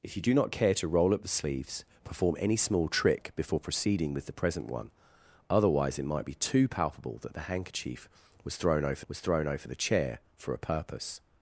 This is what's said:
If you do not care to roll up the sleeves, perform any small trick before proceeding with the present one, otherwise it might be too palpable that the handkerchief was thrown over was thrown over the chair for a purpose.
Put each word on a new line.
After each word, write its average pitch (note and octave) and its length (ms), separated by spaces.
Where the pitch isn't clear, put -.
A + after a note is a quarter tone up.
If - 120
you G2 60
do A#2+ 120
not C3+ 180
care G2+ 240
to - 120
roll F2 260
up - 80
the - 60
sleeves, - 580
perform F2 360
any G#2 160
small F2+ 320
trick - 480
before D#2+ 240
proceeding D#2+ 540
with C#2 120
the - 80
present E2+ 320
one, A1+ 240
otherwise D2 520
it C#2 60
might D2 200
be C2+ 80
too C3 340
palpable D#2 520
that - 140
the - 80
handkerchief F#2 680
was - 140
thrown D#2 260
over C#2 240
was - 140
thrown D#2+ 260
over D2 220
the C2 80
chair D2 460
for - 180
a - 40
purpose. - 600